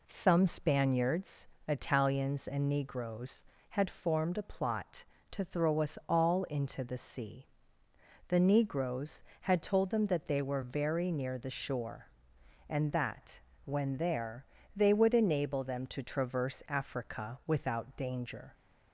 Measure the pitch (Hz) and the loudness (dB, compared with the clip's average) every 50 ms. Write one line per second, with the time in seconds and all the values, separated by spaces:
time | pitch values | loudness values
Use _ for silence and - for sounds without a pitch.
0 | _ - - - - 190 170 175 190 170 - - - 156 139 139 139 135 131 123 | _ -14 -10 2 4 6 6 6 6 4 2 0 0 2 4 4 4 4 4 4
1 | 123 127 151 185 190 - - - - - - _ - - 151 131 - - 143 139 | 2 2 2 0 -4 -6 -12 -12 -12 -16 -20 _ -4 -4 -2 -2 0 2 2 4
2 | 139 139 139 139 135 135 143 139 - - 143 143 143 143 143 147 139 139 - 127 | 4 4 2 0 0 0 -2 -2 -4 -4 -2 0 2 2 2 0 -2 -4 -6 -6
3 | 120 113 113 110 123 135 - - - - _ _ _ _ - 208 196 185 - - | -6 -6 -8 -8 -10 -10 -10 -14 -18 -20 _ _ _ _ -2 -2 -2 -2 -2 -4
4 | - 175 156 156 160 170 175 208 - - - - 147 120 113 104 - _ - - | -2 0 0 2 0 0 -2 -4 -6 -8 -6 -2 -2 0 0 -2 -4 _ -16 -18
5 | - - - _ _ _ - - 190 - - 175 165 160 151 156 156 - - - | -18 -20 -20 _ _ _ -6 -6 -6 -2 0 2 2 2 4 2 0 -2 -4 -10
6 | - - 170 165 160 165 175 190 190 - 147 147 143 131 - - 127 123 127 123 | -4 0 2 4 4 4 2 2 0 -2 -2 -2 -2 -2 -4 -6 -6 -6 -6 -8
7 | - - - - 113 101 98 127 - - _ _ _ _ _ _ _ _ _ _ | -8 -8 -8 -8 -8 -8 -10 -14 -18 -20 _ _ _ _ _ _ _ _ _ _
8 | - - - - - - 180 175 180 190 202 226 226 208 - 139 131 127 123 127 | -20 -20 -20 -20 -4 0 4 4 6 8 6 6 4 4 -2 -2 -2 -2 -2 -4
9 | 143 151 - - - - - - - - 185 170 - - 202 190 196 185 220 214 | -6 -8 -10 -16 -18 -20 -20 -10 0 0 0 0 2 2 2 2 2 2 0 0
10 | 214 196 190 160 - - 147 143 139 135 143 135 127 123 127 147 147 151 160 170 | 2 2 0 0 0 0 -2 0 0 0 -2 -2 -4 -4 -4 -2 0 0 0 0
11 | 180 180 170 147 131 127 131 123 - 131 - - - - 135 123 117 113 110 113 | 0 0 -2 -2 -2 -2 -4 -4 -6 -6 -6 -6 -4 -2 -2 -2 -2 -6 -8 -12
12 | 113 - - _ - - - - - - - - - - 156 147 151 147 147 165 | -16 -20 -20 _ -20 -20 -20 -20 -20 -20 -20 -20 -10 -4 -2 0 0 0 0 0
13 | 135 113 - - - - - - - - - - - - 139 143 139 139 135 131 | 0 -2 -4 -8 -14 -18 -18 -18 -20 -20 -20 -18 -8 -4 -4 -2 -2 -2 -2 0
14 | 160 180 160 120 117 113 113 127 - - - - - - - 196 208 202 208 208 | 0 0 0 0 -2 -4 -8 -12 -16 -20 -20 -20 -20 -16 -2 2 4 4 6 6
15 | 226 226 233 233 226 185 156 143 147 143 143 135 131 131 127 123 131 - - 143 | 4 6 6 4 4 4 4 2 0 0 -2 -4 -2 -2 -4 -4 -6 -6 -6 -8
16 | 127 - - 143 131 123 131 127 123 135 - - - - 147 139 - - - 123 | -8 -4 -2 -2 -2 0 0 0 0 -2 -4 -8 -8 -4 -4 -4 -4 -4 -8 -8
17 | 117 _ - - 107 110 123 - _ - 160 147 - 135 120 117 113 135 - - | -8 _ -8 -8 -8 -8 -10 -10 _ -2 -2 0 0 -2 -2 -2 -4 -6 -8 -6
18 | 135 127 127 123 123 - - 117 - 147 - _ _ _ _ _ _ _ | -6 -4 -4 -4 -6 -6 -10 -12 -14 -16 -20 _ _ _ _ _ _ _